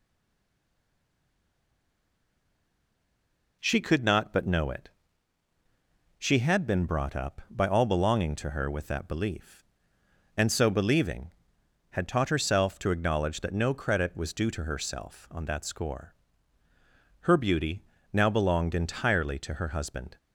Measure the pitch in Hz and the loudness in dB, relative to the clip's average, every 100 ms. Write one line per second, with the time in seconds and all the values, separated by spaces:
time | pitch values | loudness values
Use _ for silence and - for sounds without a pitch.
0 | _ _ _ _ _ _ _ _ _ _ | _ _ _ _ _ _ _ _ _ _
1 | _ _ _ _ _ _ _ _ _ _ | _ _ _ _ _ _ _ _ _ _
2 | _ _ _ _ _ _ _ _ _ _ | _ _ _ _ _ _ _ _ _ _
3 | _ _ _ _ _ _ - 226 - 156 | _ _ _ _ _ _ 0 2 4 2
4 | 110 104 - 98 95 87 71 - - _ | 6 4 4 -2 2 0 0 -4 -14 _
5 | _ _ _ _ _ _ _ _ _ _ | _ _ _ _ _ _ _ _ _ _
6 | _ _ - 135 135 196 127 95 85 78 | _ _ 0 2 2 0 0 0 0 -2
7 | 67 - 65 - - - 98 101 123 92 | -2 -6 -8 -10 -14 -2 2 2 2 2
8 | 98 117 82 76 71 73 69 73 - 71 | 2 2 0 -4 -6 -4 -4 -4 -6 -8
9 | - 78 104 - - - _ _ _ _ | -6 -4 -4 -6 -16 -20 _ _ _ _
10 | _ _ _ - 110 - 117 101 98 156 | _ _ _ 0 0 4 4 4 2 2
11 | 98 60 71 _ _ _ _ _ _ - | 0 -6 -12 _ _ _ _ _ _ -6
12 | 87 123 135 147 - 98 95 - 104 85 | -2 -2 0 0 2 2 2 0 -2 0
13 | 85 78 76 - - 98 120 139 - 101 | 0 0 -2 -4 -6 -2 -2 -2 0 0
14 | 87 - 80 - 110 95 78 71 - 64 | 0 -2 -8 -2 -2 -2 -6 -4 -6 -8
15 | 50 - - 80 80 76 - - 80 65 | -12 -18 -14 -8 -6 -6 -6 -6 -6 -6
16 | 76 _ _ _ _ _ _ _ _ _ | -12 _ _ _ _ _ _ _ _ _
17 | _ _ - 175 107 85 78 92 _ _ | _ _ 2 4 4 2 0 -6 _ _
18 | _ 104 107 107 95 85 85 85 82 - | _ 2 4 4 2 2 2 0 -2 -2
19 | 123 95 73 69 - 80 80 78 69 65 | 0 0 0 -6 -8 -6 -4 -4 -6 -10
20 | 64 - _ | -12 -18 _